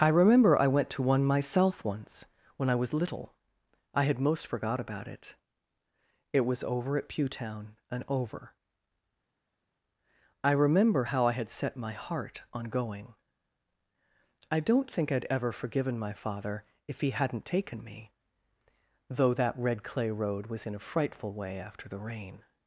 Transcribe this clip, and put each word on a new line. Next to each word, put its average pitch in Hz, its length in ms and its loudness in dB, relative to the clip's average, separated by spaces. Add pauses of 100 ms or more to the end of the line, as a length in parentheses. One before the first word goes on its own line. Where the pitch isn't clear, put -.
I 156 40 6
remember 185 500 8
I 139 80 4
went 139 260 2
to - 120 -2
one 135 200 4
myself 143 640 2
once, 107 400 -6 (320)
when 131 140 2
I 123 40 2
was 120 160 -2
little. - 440 -4 (580)
I 139 120 2
had 139 120 2
most 143 300 0
forgot 117 320 -2
about 104 280 -8
it. - 280 -14 (1000)
It 139 80 4
was 123 220 -2
over 123 340 -2
at - 100 -6
Pewtown, 110 680 -6 (160)
and 123 160 -6
over' - 480 -4 (1900)
I 139 80 4
remember 147 540 4
how 123 240 2
I 117 60 2
had 117 140 -4
set - 300 -6
my 110 160 -6
heart - 480 -8 (120)
on 117 160 -6
going. 107 440 -4 (1400)
I 160 100 2
don't 247 300 2
think 151 220 0
I'd 131 180 0
ever 123 220 0
forgiven 123 480 -2
my 104 140 -4
father 104 500 -6 (240)
if - 140 -8
he 139 100 0
hadn't 120 340 -2
taken 175 380 -4
me, 110 260 -14 (1000)
though 127 280 4
that 123 240 0
red 120 240 0
clay 117 260 -2
road 104 380 -2
was 113 180 -8
in 107 80 -6
a 104 60 -8
frightful 143 540 -4
way 95 260 -8
after - 280 -14
the 101 120 -10
rain. 110 400 -10 (260)